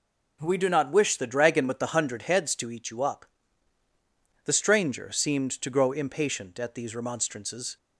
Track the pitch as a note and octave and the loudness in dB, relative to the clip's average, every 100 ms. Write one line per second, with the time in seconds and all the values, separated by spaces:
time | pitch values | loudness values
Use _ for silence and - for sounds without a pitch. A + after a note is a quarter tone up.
0 | _ _ _ _ D#3 F#3 F#3 E3 C#3 F3+ | _ _ _ _ -2 0 2 2 4 4
1 | G#3 - B2 C3 D#3+ D3+ C3 - B2+ D#3+ | 4 0 -2 6 6 6 0 -2 0 0
2 | D3 A#2+ - F#3 D3 - A#2+ A#2 - A#2 | 0 -6 0 0 0 -6 -6 -10 -10 -2
3 | C#3 G#2+ - _ _ _ _ _ _ _ | -2 -2 -16 _ _ _ _ _ _ _
4 | _ _ _ _ - - - G#3+ E3 A2+ | _ _ _ _ -2 0 4 4 4 -4
5 | G2 - D3+ C#3+ C3 - - C3 C3 C#3+ | -6 -4 0 0 -2 -6 -2 2 2 2
6 | C#3 - D3 - F#2+ G2+ A#2+ - A#2 A#2 | -6 -2 -4 -4 -10 -10 -8 -8 -8 -6
7 | A#2+ A#2+ - A2 G2 A2+ B2 - _ | -6 -4 -6 -6 -10 -8 -10 -12 _